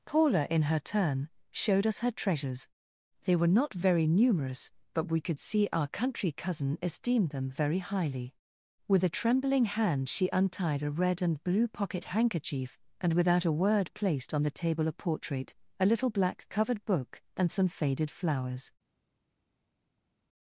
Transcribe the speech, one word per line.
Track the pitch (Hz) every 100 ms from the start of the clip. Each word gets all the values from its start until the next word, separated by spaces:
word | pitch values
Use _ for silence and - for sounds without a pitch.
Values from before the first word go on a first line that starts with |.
Paula | - 302 311 185 143
in | 165
her | 147 156
turn, | - 214 170 135 143 - _
showed | - - 196
us | 214 208
her | 240
treasures. | - - 151 135 127 - _ _ _ _ _
They | -
were | 175 170
not | 202 294
very | 180 185 170 160
numerous, | 175 254 180 131 131 - - _
but | - 165
we | 160
could | - 151
see | - 214 202
our | 165 143
country | - 254 240 180
cousin | - 185 170 135 -
esteemed | 180 - 240 247 165
them | 135 131
very | 131 147 180
highly. | 180 196 160 131 127 _ _ _ _ _ -
With | 190
a | 180
trembling | - 233 254 269 269
hand | 220 214 208 139 135
she | - 180
untied | 185 190 - 175 143
a | 147
red | 151 180 180
and | 175 156
blue | - 190 233
pocket | - 202 180
handkerchief, | - 202 240 165 - 131 127 - - _
and | 175
without | 165 175 175
a | 170
word | 151 196 214 185
placed | - 202 143 -
on | 151
the | 147
table | - 165 160 156
a |
portrait, | - 175 160 - 135 - - - _
a |
little | 190 226 254
black | 208 185 - -
covered | - 220 226
book, | - 170 123 - _ -
and | 180
some | - 185
faded | - 143 135 156
flowers. | - 175 135 127 127 - _ _ _ _ _ _ _ _ _ _ _ _ _ _ _ _ _